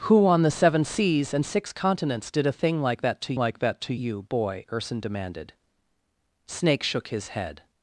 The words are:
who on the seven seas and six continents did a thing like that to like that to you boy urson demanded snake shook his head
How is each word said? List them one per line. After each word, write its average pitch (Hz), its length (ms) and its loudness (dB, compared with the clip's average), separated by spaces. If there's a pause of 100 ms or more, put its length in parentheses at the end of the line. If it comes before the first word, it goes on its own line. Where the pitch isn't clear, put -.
who 214 200 8
on 175 160 6
the 160 80 6
seven 156 340 4
seas 156 500 0
and 143 120 0
six - 260 -4
continents 160 600 -2
did 143 160 0
a 139 40 2
thing 160 300 0
like 123 220 -2
that 120 220 -2
to 135 140 -6
like 117 240 -2
that 113 220 -2
to 127 120 -6
you 110 280 -6
boy 101 500 -4
urson 113 260 -6
demanded 95 540 -8 (960)
snake 151 360 0
shook - 240 -4
his 110 220 -8
head 82 340 -8 (200)